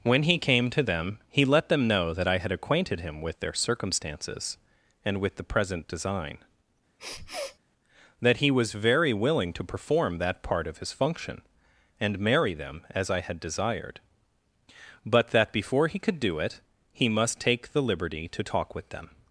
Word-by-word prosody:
When 125 +5 +5
he 170 +1 +5
came 125 -4 +4
to 150 - +3
them 95 - -2
he 140 - +5
let 150 +4 +4
them 145 -9 +4
know 90 -7 +2
that 90 +2 -2
I 90 0 +3
had 100 +3 -5
acquainted 145 - -1
him 75 -3 -9
with 80 0 -7
their - - -5
circumstances, - - -2 0.5
and 100 -2 -1
with 100 -2 -2
the 95 - -9
present 95 -3 -2
design; 90 -3 -5 1.8
that 120 0 +5
he 145 -1 +5
was 120 -5 +2
very 115 +6 +4
willing 105 - +1
to - - -7
perform 85 - -1
that 90 +1 -2
part - - -2
of - - -11
his - - -6
function, - - -3 0.5
and 105 -2 -1
marry 110 +2 +3
them, 70 +4 -12
as 95 0 -3
I 90 -2 0
had 85 -1 -8
desired; - - -4 1.0
but 120 -1 +4
that 110 -2 +4
before 130 - +2
he 200 - -5
could 210 -5 -2
do 80 - -1
it, - - -4 0.3
he 130 - +2
must 110 +1 +1
take 120 0 +1
the 150 - +2
liberty 85 - -3
to - - -6
talk - - -3
with - - -10
them. - - -13
105 Hz, 175 wpm, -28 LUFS, 90-125 Hz, 1.8 s, When